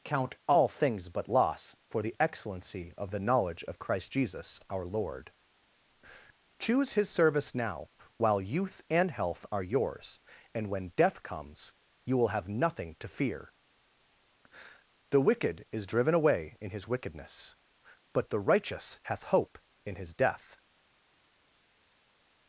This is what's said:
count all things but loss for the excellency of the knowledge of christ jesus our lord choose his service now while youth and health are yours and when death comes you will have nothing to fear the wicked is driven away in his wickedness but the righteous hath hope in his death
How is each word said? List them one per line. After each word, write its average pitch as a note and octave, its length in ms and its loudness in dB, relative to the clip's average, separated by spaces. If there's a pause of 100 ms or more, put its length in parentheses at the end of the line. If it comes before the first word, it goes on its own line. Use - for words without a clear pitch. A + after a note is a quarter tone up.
count C3+ 320 -2 (120)
all D3 200 8
things G#2 420 0
but F#2 180 -4
loss G2+ 480 2 (160)
for A2 100 0
the G#2+ 220 -2
excellency F#2 760 -4
of G2 140 -6
the G2+ 80 -4
knowledge G2+ 460 0
of - 180 -10
christ - 300 -4
jesus F#2+ 480 -4 (100)
our F#2+ 160 -4
lord F2 480 -6 (1300)
choose B3+ 340 2
his G#3 160 2
service D3+ 460 4
now G2 340 -4 (280)
while G#2+ 220 4
youth D3 520 -4
and F3 180 4
health F#2+ 420 -4
are G2+ 120 -2
yours F#2+ 560 -2 (340)
and A2 160 -4
when F#2+ 240 -4
death F3+ 300 2
comes D2+ 500 -10 (320)
you B2+ 100 0
will A#2+ 120 4
have F#2+ 200 -2
nothing G#2 520 -4
to - 80 -10
fear G2+ 460 -4 (1600)
the C#3 120 6
wicked D3 500 0
is G#2 160 -6
driven B2 260 2
away C#3 480 2
in G#2 80 -8
his G2 180 -10
wickedness E2+ 680 -8 (580)
but A#2+ 160 0
the A2+ 100 0
righteous G#2 680 0
hath - 180 -4
hope - 340 2 (260)
in G2 120 -8
his E2+ 180 -12
death - 460 0 (1900)